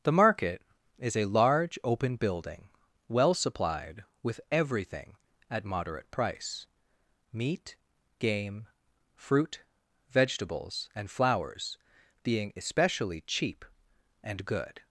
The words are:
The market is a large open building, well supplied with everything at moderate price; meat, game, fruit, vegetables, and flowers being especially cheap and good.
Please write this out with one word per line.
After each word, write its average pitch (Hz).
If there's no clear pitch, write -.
The 151
market 170
is 120
a 107
large 127
open 123
building, 87
well 135
supplied 85
with 117
everything 127
at 110
moderate 87
price; -
meat, 127
game, 104
fruit, -
vegetables, 87
and 104
flowers 117
being 107
especially 101
cheap -
and 98
good. 98